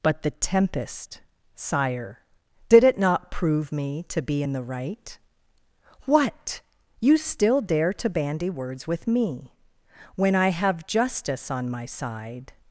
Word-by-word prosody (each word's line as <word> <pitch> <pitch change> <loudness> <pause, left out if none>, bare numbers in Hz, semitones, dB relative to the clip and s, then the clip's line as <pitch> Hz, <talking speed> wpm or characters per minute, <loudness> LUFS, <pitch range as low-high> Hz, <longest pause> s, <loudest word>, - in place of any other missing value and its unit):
'But 155 -1 +1
the 150 - 0
tempest, 190 +4 -2 0.3
Sire! 125 -3 -3 0.5
Did 230 +1 +10
it 260 -5 +6
not 185 -2 +1
prove 155 -3 -1
me 145 +3 -5
to 165 - -2
be 145 +1 -2
in 140 -1 -3
the 130 -1 -4
right?' 130 - -9 0.9
'What! 290 +1 +1 0.4
You 290 +7 +7
still 275 -4 +2
dare 170 - +1
to 230 - -2
bandy 160 +1 -3
words 130 -4 -8
with 170 +4 -4
me?' 195 - -1 0.6
'When 195 0 +2
I 190 0 +4
have 180 -2 -1
justice 220 - -2
on 125 -2 -4
my 120 -1 -7
side.' 120 0 -10
160 Hz, 140 wpm, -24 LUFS, 135-195 Hz, 0.9 s, Did